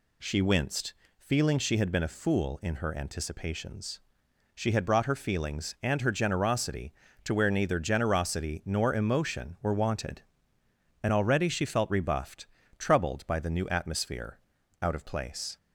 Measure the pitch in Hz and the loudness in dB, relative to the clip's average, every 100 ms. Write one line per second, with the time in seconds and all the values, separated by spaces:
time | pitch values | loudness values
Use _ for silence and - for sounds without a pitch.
0 | _ _ - 101 95 92 71 - - - | _ _ -2 2 4 4 2 -6 -8 -14
1 | _ _ - 139 151 143 - 110 98 87 | _ _ 0 2 4 2 2 2 2 2
2 | 80 - 165 139 69 67 87 76 80 76 | -2 -2 0 2 0 -4 -6 -4 -4 -4
3 | 71 - - 78 82 80 87 - - - | -8 -6 -8 -6 -6 -6 -10 -12 -12 -14
4 | _ _ _ _ _ - 113 110 92 110 | _ _ _ _ _ -4 0 2 4 2
5 | 123 135 - 92 76 73 - - 120 139 | 2 -2 0 0 0 -4 -8 -6 -2 0
6 | 120 101 110 92 104 120 - 62 65 _ | 0 0 0 2 2 0 -4 -6 -10 _
7 | - - - 107 107 98 98 87 80 107 | -20 -12 -2 2 4 4 2 0 0 2
8 | 117 92 87 85 78 76 98 101 117 110 | 4 2 2 -2 -4 -6 -2 2 2 2
9 | 107 131 165 131 76 87 107 101 110 107 | 2 2 0 -6 -10 -4 -2 0 0 -2
10 | - 71 _ _ _ _ _ _ _ _ | -6 -12 _ _ _ _ _ _ _ _
11 | 107 107 104 147 175 - 143 117 107 98 | 2 4 4 4 2 0 0 0 2 0
12 | 85 71 - - - _ _ _ - 147 | 2 -2 -4 -16 -20 _ _ _ 4 4
13 | 78 69 - 82 82 82 92 87 - 78 | 4 -4 -2 -2 0 -2 0 -2 -2 -4
14 | - 64 57 - _ _ _ _ 87 76 | -4 -6 -8 -14 _ _ _ _ -2 -2
15 | - 80 62 - - - _ | -4 -6 -6 -8 -10 -12 _